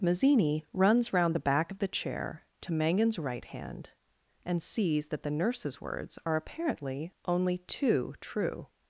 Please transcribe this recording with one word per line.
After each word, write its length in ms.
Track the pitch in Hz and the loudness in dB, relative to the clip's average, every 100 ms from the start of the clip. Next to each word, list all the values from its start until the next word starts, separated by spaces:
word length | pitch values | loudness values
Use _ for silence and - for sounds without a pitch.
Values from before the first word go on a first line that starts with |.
Mazzini 640 | 175 180 269 277 151 156 - | 2 4 6 6 4 0 -4
runs 400 | 185 190 240 233 | 2 4 4 4
round 220 | 180 170 | 2 2
the 60 | 156 | 2
back 340 | 139 139 170 | 2 2 0
of 80 | 190 | -4
the 80 | 196 | -4
chair 560 | - 143 117 - 156 _ _ | -4 -4 -4 -6 -8 _ _
to 100 | - | -4
Mangan's 460 | 160 156 185 226 220 | 0 2 4 2 0
right 280 | 143 123 | -4 -6
hand, 460 | - - - - - _ _ _ _ _ | -8 -10 -8 -10 -14 _ _ _ _ _
and 160 | - 175 | -4 -4
sees 460 | - - 185 151 147 | -2 0 2 0 -2
that 160 | 151 | -4
the 80 | 147 | -2
nurse's 500 | 147 202 247 143 - | 0 0 -2 -6 -6
words 380 | 64 - - - 165 | -6 -6 -8 -8 -2
are 100 | 156 | -2
apparently 800 | - - 339 - 139 135 165 _ - | -4 -4 -2 -2 -4 -6 -8 _ -2
only 340 | 175 185 180 | 0 0 -2
too 540 | - - 269 147 - 139 | -6 -2 2 2 0 -8
true. 480 | - 214 180 - 143 _ | -8 -2 -2 -4 -12 _